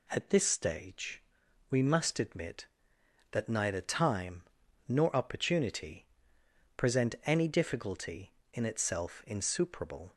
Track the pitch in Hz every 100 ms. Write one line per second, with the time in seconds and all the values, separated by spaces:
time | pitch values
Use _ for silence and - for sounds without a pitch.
0 | _ - - 202 - - 90 82 92 -
1 | - - _ _ _ _ _ 131 135 165
2 | - - 113 95 85 - - _ _ _
3 | _ _ _ - - 113 104 95 - -
4 | 160 101 90 90 - _ _ _ - 127
5 | 165 135 - - - 175 113 - 78 98
6 | _ _ _ _ _ _ _ - 127 127
7 | 117 - - 160 165 170 156 120 104 92
8 | - - 95 _ _ - 113 - - 87
9 | 87 - - 104 - - 175 - 85 -
10 | 87